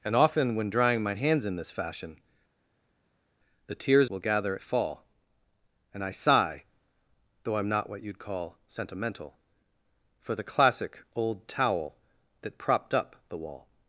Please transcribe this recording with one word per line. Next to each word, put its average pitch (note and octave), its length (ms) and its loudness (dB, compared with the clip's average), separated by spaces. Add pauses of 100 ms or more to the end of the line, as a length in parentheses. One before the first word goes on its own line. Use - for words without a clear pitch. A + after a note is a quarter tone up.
And G#2+ 120 0
often, C3 400 4
when G#2+ 140 0
drying A#2 340 2
my G2+ 100 0
hands C3+ 320 0
in F#2+ 100 -2
this E2+ 160 -8
fashion, E2 480 -8 (1500)
The - 60 -6
tears C3+ 360 4
will F#2+ 100 -6
gather G2+ 420 0
fall, E2+ 440 -4 (880)
And G2 100 -6
I F#2+ 80 -4
sigh F#2+ 540 0 (800)
(though G#2+ 140 -2
I'm G2+ 120 -2
not G#2+ 200 -2
what G#2 140 -12
you'd G#2 160 -12
call F2+ 380 -8 (100)
sentimental) F#2+ 680 -8 (840)
For A#2 140 -4
the G#2 80 -8
classic - 600 2 (120)
old A2+ 320 -2
towel F#2+ 500 0 (460)
that - 160 -10
propped - 340 0
up - 220 -2 (140)
the F2+ 80 -8
wall. D#2 300 -12 (220)